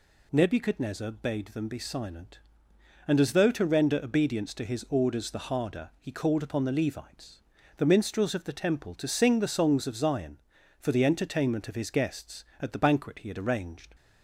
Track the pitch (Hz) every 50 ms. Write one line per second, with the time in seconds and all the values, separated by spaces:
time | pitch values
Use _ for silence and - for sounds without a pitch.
0 | _ _ _ _ _ _ - 139 170 185 247 233 - 214 202 - 127 107 98 -
1 | 107 110 113 107 - 123 113 107 101 - - 110 110 110 123 117 - - - 135
2 | 117 95 82 80 92 - - - _ _ _ _ _ _ _ _ _ _ _ _
3 | - - 147 143 143 135 147 185 196 240 240 - 202 156 160 156 151 147 143 143
4 | 139 117 110 156 151 139 120 107 104 - - - 123 101 123 110 - - 143 135
5 | 127 127 113 117 104 - - 107 - - 135 127 117 104 85 85 80 - _ _
6 | _ 139 127 - - 160 151 156 151 147 - 143 131 131 131 151 165 147 - -
7 | - - _ - - - - _ _ _ _ _ _ - _ - - 147 180 214
8 | 208 - - 220 214 170 - 175 - - 147 - - 175 160 147 - 147 143 -
9 | - 135 - - 233 247 240 226 208 - - - 170 151 147 131 - 139 117 107
10 | 143 156 143 113 82 73 73 _ _ _ _ _ _ _ _ _ - 151 123 123
11 | 127 139 165 - 175 - - 160 143 127 117 110 - - 101 113 110 - - 143
12 | 127 - - - - - - - - _ _ _ - 120 - 104 - 143 147 143
13 | - - - - - 107 90 92 95 117 123 107 90 85 82 - - - - _
14 | _ _ _ _